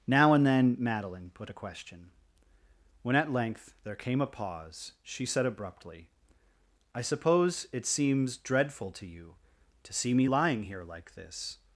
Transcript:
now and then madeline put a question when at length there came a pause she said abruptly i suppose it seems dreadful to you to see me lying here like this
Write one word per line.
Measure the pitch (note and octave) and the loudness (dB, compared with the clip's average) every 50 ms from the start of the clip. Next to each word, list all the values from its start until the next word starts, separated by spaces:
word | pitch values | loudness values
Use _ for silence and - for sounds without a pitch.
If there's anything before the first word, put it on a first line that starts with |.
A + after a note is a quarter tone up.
| _ | _
now | - C3 C#3 D3+ D3+ D3+ | 2 6 6 8 8 8
and | C#3+ C#3+ | 6 6
then | C3+ C3 C3 B2+ B2+ A#2+ - | 6 6 6 6 4 4 2
madeline | B2 A#2 A2+ G#2+ G2 F#2 F2+ F#2 F2+ F2 _ | -2 -2 -2 -2 -4 -8 -10 -12 -14 -16 _
put | - A2 G#2 | -14 -14 -14
a | |
question | G2 - - G2 E2+ - - - F#2+ F2 F2 F2+ _ _ _ _ _ _ _ _ _ _ _ _ _ _ _ _ _ _ | -12 -12 -12 -12 -12 -14 -18 -18 -18 -20 -20 -20 _ _ _ _ _ _ _ _ _ _ _ _ _ _ _ _ _ _
when | - A#2+ C3 | -2 2 2
at | C#3+ D#3 D3+ | 2 2 2
length | C3 B2 A#2 A2+ A2 - - - _ _ _ | 0 0 0 -2 -4 -8 -14 -20 _ _ _
there | G#2+ G2+ | -12 -12
came | - - B2 B2+ C#3 | -8 -4 -2 0 0
a | C#3 | -2
pause | C3+ - - G#2+ F#2+ E2+ D#2+ D#2+ D#2+ D#2+ - - - _ _ _ | -2 -4 -8 -8 -8 -8 -10 -12 -16 -16 -16 -16 -16 _ _ _
she | - - - B2+ | -16 -8 -8 -6
said | A#2+ - C3+ B2+ | -2 -2 0 0
abruptly | B2+ G#2+ G2 G#2 F#2 - _ - - E2 E2 E2+ _ _ _ _ _ _ _ _ _ _ _ _ _ _ _ _ _ _ | 0 -2 -6 -12 -12 -12 _ -18 -18 -18 -18 -20 _ _ _ _ _ _ _ _ _ _ _ _ _ _ _ _ _ _
i | A#2+ | -8
suppose | A#2+ - D3+ C#3 - D#3+ E3+ F3 F3 F3+ E3+ - - - | -4 -4 -4 0 2 4 4 4 4 2 0 -4 -10 -8
it | - B2 - | -8 -6 -4
seems | - - - C#3+ C#3 C3+ C3+ C3 B2+ A#2+ | -4 -2 0 2 2 2 2 0 -2 -4
dreadful | - _ - C3 C3 D3 D3 C#3+ - G#2+ F#2+ | -10 _ 0 2 2 2 0 -4 -10 -10 -10
to | F2+ - G2+ | -10 -12 -14
you | F2+ E2 E2+ E2+ E2 E2 _ _ _ _ _ _ _ _ _ _ | -14 -14 -16 -18 -20 -20 _ _ _ _ _ _ _ _ _ _
to | - - | -8 -8
see | - - A#2+ B2 | -4 0 2 4
me | B2+ C3 | 4 4
lying | C3+ C3 C#3+ E3 E3+ C3+ A2 | 4 4 2 2 2 0 -2
here | G2+ F#2 G2+ F#2 | -4 -8 -10 -12
like | F2 E2+ E2+ E2+ E2+ - _ | -12 -12 -14 -16 -18 -18 _
this | - E2+ E2 - - - - - _ _ _ _ | -18 -16 -14 -12 -12 -12 -12 -12 _ _ _ _